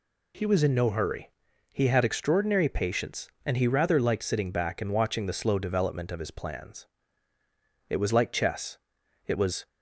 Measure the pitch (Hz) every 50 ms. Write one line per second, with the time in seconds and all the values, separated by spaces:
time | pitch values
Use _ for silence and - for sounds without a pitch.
0 | _ _ _ _ _ _ _ - 208 208 208 165 151 143 131 123 123 113 98 113
1 | 101 82 65 - - _ _ _ _ _ _ _ _ _ _ - 139 123 127 127
2 | 123 110 - - - 147 160 196 202 214 208 196 170 139 - - 98 90 98 -
3 | - - - - - - _ _ _ 143 127 123 123 120 127 135 160 165 165 147
4 | 117 120 113 107 - - - 107 98 90 90 90 85 85 85 - 104 98 101 110
5 | 113 110 - 117 104 95 90 - - 113 101 98 98 90 92 92 95 90 - 90
6 | 87 85 85 82 80 - - - - 82 71 62 - - - - - _ _ _
7 | _ _ _ _ _ _ _ _ _ _ _ _ _ _ _ _ _ _ - 95
8 | 104 101 113 117 120 - - - - 85 - - - - - _ _ _ _ _
9 | _ _ _ _ _ - - 95 101 92 87 - - _ _ _